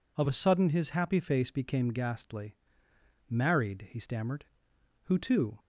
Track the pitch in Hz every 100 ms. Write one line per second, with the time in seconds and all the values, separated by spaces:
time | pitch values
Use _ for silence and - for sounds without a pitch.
0 | _ - 143 135 190 180 185 165 156 170
1 | 175 185 - 135 123 - 127 135 120 117
2 | 120 117 - 110 104 _ _ _ _ _
3 | _ _ _ 117 139 165 107 98 110 117
4 | - 117 113 143 - _ _ _ _ _
5 | - 185 - 247 110 107